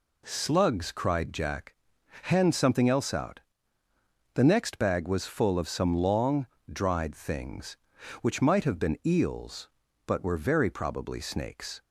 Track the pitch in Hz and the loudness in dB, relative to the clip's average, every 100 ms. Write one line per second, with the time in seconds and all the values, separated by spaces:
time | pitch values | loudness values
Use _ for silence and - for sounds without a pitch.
0 | _ _ - - - 160 196 101 85 - | _ _ -12 -8 0 4 4 2 -6 -4
1 | 98 85 76 - 76 71 - _ _ _ | 0 0 -2 -4 -4 -6 -10 _ _ _
2 | _ - - 180 180 - 135 123 123 135 | _ -16 0 4 4 4 2 4 2 2
3 | - 80 62 - _ _ _ _ _ _ | 0 -6 -6 -14 _ _ _ _ _ _
4 | _ _ _ - 131 220 - - 104 87 | _ _ _ 4 6 6 0 -2 0 0
5 | 80 95 - - 110 90 82 - 90 85 | 0 -2 -2 0 2 2 -2 0 2 2
6 | 90 104 127 143 127 _ - 78 95 85 | 2 2 2 0 -4 _ -16 -4 -2 0
7 | 80 - - 73 60 - - - _ _ | -4 -8 -6 -6 -6 -10 -14 -18 _ _
8 | - - 120 - 135 196 151 87 87 76 | -18 -4 -4 2 2 4 0 0 -2 0
9 | 160 175 87 60 58 - - _ _ _ | 0 2 0 -4 -10 -14 -18 _ _ _
10 | - 95 90 85 80 160 104 - 76 64 | -4 -2 -2 -2 0 0 0 -2 -6 -6
11 | 62 64 - 82 58 - - - _ | -8 -8 -6 -6 -8 -12 -14 -16 _